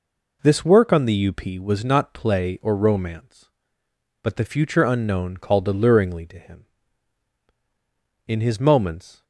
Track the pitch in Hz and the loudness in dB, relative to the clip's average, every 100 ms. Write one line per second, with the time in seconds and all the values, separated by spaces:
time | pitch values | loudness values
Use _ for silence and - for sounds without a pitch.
0 | _ _ _ _ 151 147 160 202 233 165 | _ _ _ _ 0 2 4 4 4 2
1 | 120 104 98 90 98 92 98 101 123 139 | 2 0 0 -2 -10 -8 -4 -4 0 0
2 | - - 113 98 90 92 110 101 107 101 | -2 -6 -2 0 -2 -4 -4 0 2 0
3 | 90 80 _ _ _ _ _ _ _ _ | -4 -12 _ _ _ _ _ _ _ _
4 | _ _ 113 - 113 143 151 170 123 123 | _ _ -8 -4 -6 -2 0 2 2 0
5 | 110 95 90 92 - 101 95 98 117 113 | -2 -4 -4 -10 0 0 0 0 4 4
6 | 92 85 82 92 - 85 _ _ _ _ | 2 -8 -14 -20 -20 -20 _ _ _ _
7 | _ _ _ _ _ _ _ _ _ _ | _ _ _ _ _ _ _ _ _ _
8 | _ _ - 110 117 104 139 143 92 85 | _ _ -6 -2 -2 0 4 4 2 -6
9 | - - | -16 -20